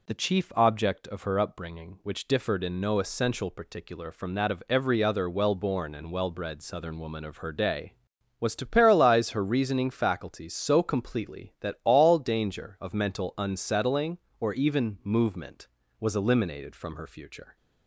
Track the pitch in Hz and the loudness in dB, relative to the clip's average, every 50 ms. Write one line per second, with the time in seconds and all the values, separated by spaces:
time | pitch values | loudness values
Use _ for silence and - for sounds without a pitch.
0 | _ - 110 - - - 185 190 - - - - 113 113 110 104 113 98 95 - | _ -8 -6 -4 -2 0 2 0 0 0 2 4 4 4 4 4 0 0 0 -2
1 | - - 101 95 - 101 95 98 104 - - - 90 85 85 82 82 - 90 - | -10 -12 -12 -8 -4 -2 0 0 0 0 -2 -12 -12 -10 -10 -12 -12 -14 -16 -10
2 | _ 101 98 - - - 135 123 - - 104 90 87 90 90 90 98 104 107 101 | _ -8 -6 -6 -2 0 0 0 0 -2 -2 -2 -2 -2 -2 -2 0 0 2 0
3 | 92 - - - 127 123 117 - 101 90 - - 85 _ - 87 - - 90 82 | 0 -2 -2 -2 -2 -2 0 -2 -6 -6 -6 -10 -16 _ -12 -14 -12 -12 -12 -10
4 | 85 82 - - 98 90 90 101 104 107 98 90 - - 123 131 135 131 123 110 | -10 -12 -10 -8 -6 -4 -2 -2 0 -2 -2 -4 -2 0 0 0 2 2 2 4
5 | 104 107 104 101 92 90 87 98 104 104 101 92 104 98 95 92 82 78 73 73 | 4 2 2 0 -2 -2 0 2 2 2 2 0 -2 -2 -2 -2 -4 -4 -8 -10
6 | 80 82 85 92 92 90 82 90 87 80 78 76 - - - 85 80 82 80 82 | -8 -6 -2 -2 -2 -2 -2 -6 -8 -8 -8 -10 -12 -10 -10 -8 -8 -8 -8 -8
7 | 80 78 78 78 78 76 73 - - 80 78 - 107 98 80 73 80 82 _ _ | -8 -8 -8 -8 -10 -10 -12 -8 -10 -8 -4 -2 0 0 0 -4 -8 -12 _ _
8 | _ _ _ _ _ _ _ _ 117 113 - - 139 - - 226 233 226 214 165 | _ _ _ _ _ _ _ _ -2 -2 -2 -4 -8 2 4 6 8 8 8 8
9 | 139 123 117 117 113 - - 110 98 98 117 131 135 127 135 131 127 131 - - | 8 6 6 6 2 0 -2 -2 -2 0 0 0 0 0 0 -2 -2 -2 -2 -2
10 | 117 98 90 - - - - - 80 82 - - - - 139 170 175 - - 123 | 0 0 0 -2 -6 -14 -12 -14 -12 -10 -8 -8 0 2 2 2 4 2 -2 -2
11 | - - - 120 101 - 95 98 101 104 _ _ - 104 - _ _ - 123 139 | -2 -2 -6 -6 -6 -4 -10 -14 -14 -18 _ _ -6 -6 -6 _ _ 4 6 8
12 | 156 165 175 160 120 - 113 113 110 101 90 - - - - _ 95 92 - 104 | 8 8 6 6 4 0 0 2 0 -2 -4 -6 -12 -14 -12 _ -10 -4 -2 0
13 | 104 101 95 - 92 - - - 101 98 95 92 - - 110 104 110 123 135 143 | -2 0 -2 -4 -6 -6 -4 -4 -4 -4 -4 -4 -4 -2 0 0 2 0 0 0
14 | 151 160 175 - _ _ _ _ - 107 - 123 139 151 143 143 123 110 104 - | -2 -4 -6 -10 _ _ _ _ -2 -2 0 2 0 2 2 2 0 0 -4 -6
15 | _ 101 107 113 117 110 92 90 73 65 - _ - _ _ _ _ _ _ _ | _ 0 2 4 4 2 0 -4 -12 -12 -14 _ -20 _ _ _ _ _ _ _
16 | 110 110 92 104 98 113 123 123 101 87 73 71 69 69 - - - 85 71 76 | -2 0 0 2 4 4 4 4 2 0 -4 -8 -10 -12 -12 -10 -10 -10 -8 -8
17 | 82 - - 78 71 - - - - - - _ _ _ _ _ _ | -12 -12 -14 -16 -16 -16 -16 -18 -18 -20 -20 _ _ _ _ _ _